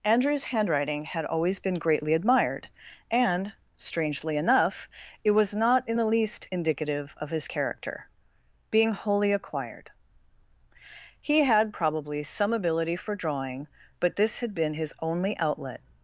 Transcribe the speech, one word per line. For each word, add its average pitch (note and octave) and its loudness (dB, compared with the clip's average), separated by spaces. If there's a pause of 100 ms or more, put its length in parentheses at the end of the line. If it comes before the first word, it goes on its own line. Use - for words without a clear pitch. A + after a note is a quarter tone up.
Andrew's B3+ 2
handwriting D3+ 0
had D#3+ -4
always E3+ 0
been F#3 -2
greatly D#3 2
admired, F3 2 (440)
and, G#3 0 (220)
strangely D#3 -2
enough, F#3 2 (340)
it G#3+ 4
was G3+ 4
not A#3+ 2
in A#3 0
the A#3 2
least A3 0
indicative D3+ -2
of D3+ -6
his D#3 0
character, - -6 (640)
being A3 2
wholly G3+ 0
acquired. C3+ -6 (1300)
He D4 2
had A3 4
probably D3+ -2
some G#3 0
ability E3+ 0
for G#3 -6
drawing, C#3 -4 (320)
but F3 0
this G#3+ 0
had A3+ -6
been D#3 0
his D#3 -4
only F3 -2
outlet. C#3 -2 (220)